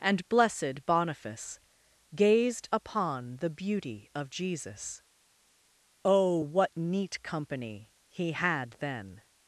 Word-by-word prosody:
And 195 Hz, -1 st, +2 dB
Blessed 210 Hz, -, +3 dB
Boniface 160 Hz, -10 st, -1 dB, 0.6 s
gazed 225 Hz, +5 st, +5 dB
upon 160 Hz, -, -2 dB
the 170 Hz, +6 st, -2 dB
beauty 155 Hz, -, -5 dB
of 145 Hz, -1 st, -5 dB
Jesus. 155 Hz, -, -6 dB, 1.0 s
Oh, 190 Hz, -3 st, +5 dB
what 165 Hz, +5 st, +2 dB
neat 180 Hz, +3 st, -2 dB
company 120 Hz, -, -7 dB, 0.2 s
he 175 Hz, -3 st, -3 dB
had 150 Hz, -7 st, 0 dB
then! 115 Hz, -9 st, -7 dB
165 Hz, 100 wpm, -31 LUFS, 130-190 Hz, 1.0 s, gazed